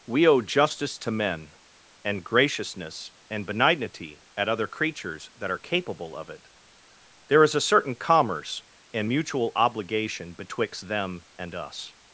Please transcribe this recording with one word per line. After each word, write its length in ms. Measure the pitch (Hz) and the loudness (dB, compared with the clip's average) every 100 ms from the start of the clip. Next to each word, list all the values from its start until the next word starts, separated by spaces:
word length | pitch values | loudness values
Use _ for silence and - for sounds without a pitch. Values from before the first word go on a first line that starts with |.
We 220 | - 127 165 | 0 4 6
owe 140 | 135 | 6
justice 560 | 107 139 143 - 143 - | 4 2 2 2 -8 -6
to 120 | - | -6
men, 400 | 110 104 82 78 - _ _ _ _ | -2 -2 -2 -8 -20 _ _ _ _
and 200 | 104 101 | -4 -4
graciousness 880 | 87 117 139 - 101 95 82 - - _ _ | 2 2 4 0 -6 -8 -12 -12 -16 _ _
and 160 | 107 | -8
benignity 800 | 92 104 139 170 107 - 80 73 _ | -4 2 4 4 -4 -8 -16 -16 _
at 140 | - 101 | -4 -2
other 180 | 110 104 | 0 -2
creatures 640 | - 160 156 95 78 - - | -2 -4 -4 -10 -10 -14 -10
that 140 | 98 | -6
are 60 | 90 | -6
capable 580 | - 175 180 95 82 73 | -2 -4 -4 -10 -10 -10
of 120 | - | -12
it; 180 | 120 - _ _ _ _ _ _ _ - | -16 -20 _ _ _ _ _ _ _ 4
there 160 | 151 | 6
is 120 | 151 | 6
a 60 | 151 | 4
certain 340 | - 208 143 | 4 2 2
commerce 680 | 120 - 165 120 78 - - - - _ | -6 4 4 4 -2 -6 -12 -14 -20 _
and 160 | 113 107 | -4 0
mutual 440 | 139 160 135 117 - | 0 -2 -2 0 4
obligation 760 | 117 110 90 110 110 - 87 | 4 2 -2 -2 -2 -6 -10
betwixt 540 | 82 95 - 110 - 90 | -12 -10 -4 -4 -4 -4
them 380 | 107 95 87 - - | -2 -2 -6 -12 -12
and 160 | 90 | -8
us. 400 | 90 73 - - - _ | -8 -10 -12 -16 -18 _